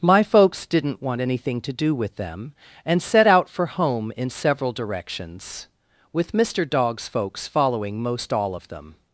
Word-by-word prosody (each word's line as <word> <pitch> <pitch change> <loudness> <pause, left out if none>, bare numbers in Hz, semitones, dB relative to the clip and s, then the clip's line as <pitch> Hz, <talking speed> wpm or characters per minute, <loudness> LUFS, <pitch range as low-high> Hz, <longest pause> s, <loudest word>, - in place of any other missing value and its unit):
My 190 +4 +7
folks 205 -3 +5
didn't 145 -5 -1
want 125 -2 -4
anything 125 -1 -3
to 125 - -6
do 155 +4 0
with 115 -8 -5
them, 105 - -10 0.3
and 170 +2 +1
set 220 -1 +6
out 185 -3 +7
for 175 -1 -3
home 125 - -2
in 125 +1 -4
several 140 -1 -1
directions, 95 -6 -9 0.4
with 170 +2 -3
Mister 215 -5 +1
Dog's 125 -6 -1
folks 95 -1 -5
following 115 -7 -1
most 120 0 -4
all 100 -3 -1
of 85 - -13
them. 75 -1 -15
125 Hz, 170 wpm, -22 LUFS, 110-165 Hz, 0.4 s, My